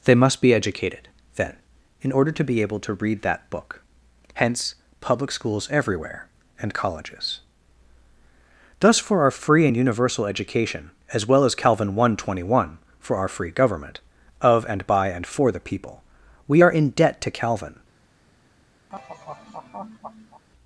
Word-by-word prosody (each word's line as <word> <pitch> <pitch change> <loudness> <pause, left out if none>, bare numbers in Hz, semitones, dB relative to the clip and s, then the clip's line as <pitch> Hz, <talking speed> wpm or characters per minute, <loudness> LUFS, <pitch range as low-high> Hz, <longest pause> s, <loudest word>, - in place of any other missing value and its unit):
They 125 - +8
must 130 +2 +4
be 125 -2 +7
educated, 110 - -3 0.3
then, - - -3 0.5
in 135 - -2
order 135 +3 +2
to 160 0 -2
be 125 -6 -1
able 105 0 -3
to 105 - -6
read 105 +1 -4
that - - -3
book; - - -12 0.5
hence, 120 - -1 0.3
public 140 -1 -1
schools 105 -4 -4
everywhere, 110 - -3 0.3
and - - -6
colleges. - - -5 1.4
Thus 220 +4 +7
for 205 -5 +1
our 135 -1 +5
free 155 +4 +4
and 125 -5 +2
universal 125 -2 0
education, 100 -5 -4 0.2
as 110 -2 -2
well 135 +2 +5
as 125 - +2
CALVIN 105 -3 +1
one 120 0 +4
hundred 105 - -5
twenty 100 +6 0
one 80 -8 -4 0.2
for - - -3
our - - -2
free - - -8
government, - - -1 0.4
of 115 -2 +5
and 100 -4 -6
by 95 -1 +2
and 90 -2 -8
for - - +1
the - - -7
people, - - -12 0.4
we 155 +5 +6
are 175 0 +9
in 155 -4 +2
debt 160 +3 +2
to - - -4
Calvin. 115 -3 -5
120 Hz, 150 wpm, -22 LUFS, 105-135 Hz, 1.4 s, are